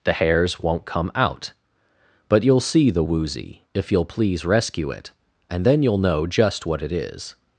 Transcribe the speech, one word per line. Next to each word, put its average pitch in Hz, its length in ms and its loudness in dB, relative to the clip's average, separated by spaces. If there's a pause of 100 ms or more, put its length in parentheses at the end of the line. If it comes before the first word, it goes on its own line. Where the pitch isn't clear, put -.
"The 87 100 0
hairs 82 460 2
won't 82 260 -2
come 87 300 -4
out. 104 380 -2 (760)
But 107 140 4
you'll 131 160 6
see 143 300 2
the 87 140 0
Woozy, 80 640 -4 (100)
if 98 180 -4
you'll 87 140 2
please 92 400 -4
rescue 87 460 0
it, - 200 -14 (380)
and 90 160 -2
then 147 160 4
you'll 110 160 2
know 85 280 0
just 98 400 0
what 80 160 -4
it 76 100 -6
is." - 440 -8 (220)